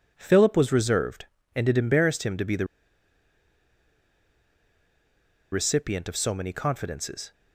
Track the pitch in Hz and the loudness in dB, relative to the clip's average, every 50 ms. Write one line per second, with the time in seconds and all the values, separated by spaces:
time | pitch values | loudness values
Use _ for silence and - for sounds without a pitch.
0 | _ _ _ _ - - 180 196 214 214 - 170 139 127 135 123 113 120 113 92 | _ _ _ _ 0 4 6 6 6 6 4 2 2 4 2 2 2 2 2 0
1 | 64 62 - - - _ _ _ _ _ _ 127 120 127 123 123 120 117 135 151 | 0 -2 -8 -14 -20 _ _ _ _ _ _ -2 0 2 2 2 2 2 2 2
2 | 165 165 151 - - 110 95 92 101 98 104 92 95 - _ _ _ _ _ _ | 2 2 -2 -4 -6 -6 -4 -4 -4 -4 -2 -2 -2 -6 _ _ _ _ _ _
3 | _ _ _ _ _ _ _ _ _ _ _ _ _ _ _ _ _ _ _ _ | _ _ _ _ _ _ _ _ _ _ _ _ _ _ _ _ _ _ _ _
4 | _ _ _ _ _ _ _ _ _ _ _ _ _ _ _ _ _ _ _ _ | _ _ _ _ _ _ _ _ _ _ _ _ _ _ _ _ _ _ _ _
5 | _ _ _ _ _ _ _ _ _ _ 95 95 - - - 147 - - 101 90 | _ _ _ _ _ _ _ _ _ _ -4 -2 -2 0 -2 -2 -2 -2 -6 -6
6 | 85 - 90 - - - 101 95 92 92 87 - - 147 135 - - 85 78 67 | -6 -8 -8 -4 -4 -4 -4 -4 -6 -8 -8 -4 -4 -4 -4 -4 -8 -10 -8 -10
7 | - - - - - - _ _ _ _ | -10 -12 -12 -14 -16 -18 _ _ _ _